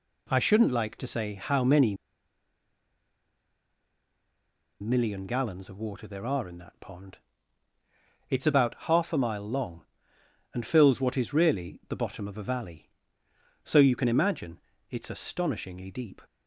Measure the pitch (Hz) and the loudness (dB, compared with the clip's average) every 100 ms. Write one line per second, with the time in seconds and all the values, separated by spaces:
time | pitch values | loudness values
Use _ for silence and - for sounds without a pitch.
0 | _ _ _ 131 - 214 190 123 110 - | _ _ _ 0 4 4 4 2 -2 -6
1 | 123 117 107 98 - 139 127 147 120 98 | -6 -4 -4 -6 -2 2 4 6 4 0
2 | _ _ _ _ _ _ _ _ _ _ | _ _ _ _ _ _ _ _ _ _
3 | _ _ _ _ _ _ _ _ _ _ | _ _ _ _ _ _ _ _ _ _
4 | _ _ _ _ _ _ _ _ 107 127 | _ _ _ _ _ _ _ _ 0 2
5 | 117 98 95 123 120 92 95 98 110 98 | 2 -2 -4 -2 -2 -6 -10 -8 -6 -6
6 | 98 98 113 139 92 87 87 _ - 90 | -10 -6 -2 -2 -4 -10 -16 _ -16 -14
7 | 98 - _ _ _ _ _ _ _ _ | -14 -18 _ _ _ _ _ _ _ _
8 | _ _ _ 131 156 139 120 - - 170 | _ _ _ -2 2 2 2 -2 0 0
9 | 165 147 120 104 104 131 104 82 _ _ | 2 -2 -2 -2 -4 -4 -4 -10 _ _
10 | _ _ _ _ _ - - 160 143 123 | _ _ _ _ _ -8 2 6 6 6
11 | 127 131 117 147 170 101 87 - _ 110 | 0 -2 -2 2 2 0 -6 -12 _ -6
12 | 117 - 101 98 101 127 95 82 _ _ | -4 -6 -8 -8 -6 -6 -6 -14 _ _
13 | _ _ _ _ _ _ - 151 139 123 | _ _ _ _ _ _ 4 6 8 6
14 | 120 120 190 - 85 82 _ _ _ 120 | 2 2 0 -2 -8 -14 _ _ _ -10
15 | - 104 - - 175 107 - 90 92 95 | -8 -10 -8 -4 -2 -4 -6 -10 -10 -10
16 | 113 - - _ | -10 -14 -20 _